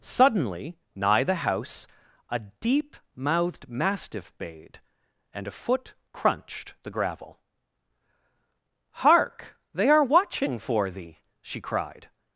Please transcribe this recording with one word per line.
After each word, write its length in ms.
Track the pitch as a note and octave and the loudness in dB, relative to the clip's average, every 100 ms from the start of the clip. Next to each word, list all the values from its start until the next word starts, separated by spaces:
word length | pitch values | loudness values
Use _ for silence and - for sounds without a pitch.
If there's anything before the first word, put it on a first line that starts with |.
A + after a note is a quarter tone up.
Suddenly, 760 | - - C4 A3 A#2 F2 C3 F3 _ | -6 4 4 4 -2 -4 -10 -14 _
nigh 280 | G2 G2+ A2 | -2 4 4
the 120 | C#3 | 2
house, 520 | F3+ C3 G2 - - - _ _ _ _ | -2 0 -2 -4 -12 -16 _ _ _ _
A 100 | A#2+ | -8
deep 580 | G#2 _ A#3 C#4 D4 - _ | -8 _ 0 0 -2 -16 _
mouthed 540 | - C3+ E3+ F3 - B2 | -6 -2 0 -2 -6 -10
mastiff 640 | A#2+ F3 G3+ - G#2 - _ | -4 -2 -4 -8 -10 -12 _
bayed 420 | F2 D#2+ D#2+ - _ _ _ _ _ | -12 -12 -20 -20 _ _ _ _ _
and 140 | G#2 G2+ | -10 -10
a 40 | |
foot 420 | - - B3+ - _ _ | -8 -4 -4 -4 _ _
crunched 640 | - G#3 - - - - - | 0 0 0 -10 -14 -14 -14
The 80 | G#2 | -8
gravel. 480 | G#2 F#2+ E2 - - _ _ _ _ _ _ _ _ _ _ _ _ _ _ _ | -4 -4 -4 -14 -20 _ _ _ _ _ _ _ _ _ _ _ _ _ _ _
"Hark! 680 | - C#4 E4+ - - - _ _ | 4 6 6 4 -8 -20 _ _
they 160 | D#3+ A#3 | 0 4
are 140 | D4+ | 4
watching 560 | C4 D#4 G4 - C4+ A#2+ | 6 4 2 -2 -2 -2
for 300 | - A2+ F#2+ | 0 0 0
thee," 300 | F#2 E2+ D#2+ _ _ | -4 -12 -16 _ _
she 200 | - A2+ | -12 -12
cried. 480 | - G#2 D2+ - - _ _ | -4 -4 -4 -12 -20 _ _